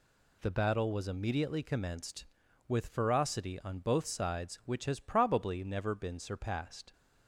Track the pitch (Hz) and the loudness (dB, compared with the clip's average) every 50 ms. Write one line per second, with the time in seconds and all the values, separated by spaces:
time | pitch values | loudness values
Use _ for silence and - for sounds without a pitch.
0 | _ _ _ _ _ _ _ _ - 104 92 107 104 107 110 113 113 110 104 104 | _ _ _ _ _ _ _ _ -4 -2 2 4 4 4 4 4 2 2 2 0
1 | 95 98 92 92 101 113 120 143 151 131 156 160 143 - 143 120 92 87 85 85 | -2 -2 -2 0 0 2 2 2 0 0 0 -4 -2 -2 -2 -2 0 -2 -4 -4
2 | - - - - - - _ _ _ _ _ _ _ - 123 117 - - - - | -8 -10 -12 -12 -16 -16 _ _ _ _ _ _ _ 0 0 0 0 0 0 2
3 | 113 110 120 135 147 143 - 117 92 95 92 92 - 98 95 92 - 113 120 160 | 4 4 6 4 4 2 -2 -4 -4 -4 -6 -4 -6 -6 -6 -2 2 2 2 2
4 | 156 - - - 98 87 87 87 87 87 - - _ - 123 123 - 139 139 - | 2 -2 -2 0 0 0 0 -2 -4 -6 -10 -12 _ -4 -4 -2 0 -2 -2 -4
5 | - - - 220 240 240 160 113 - 98 90 90 92 95 98 98 98 107 104 101 | -6 0 4 4 4 6 4 2 2 0 -2 -2 -2 -2 -2 -2 0 0 -2 -2
6 | - 90 87 87 - - 104 - - 117 95 82 85 - - - - - _ _ | -2 -6 -6 -6 -6 -6 -6 -4 -2 -4 -4 -4 -4 -8 -14 -16 -16 -18 _ _
7 | _ _ _ _ _ | _ _ _ _ _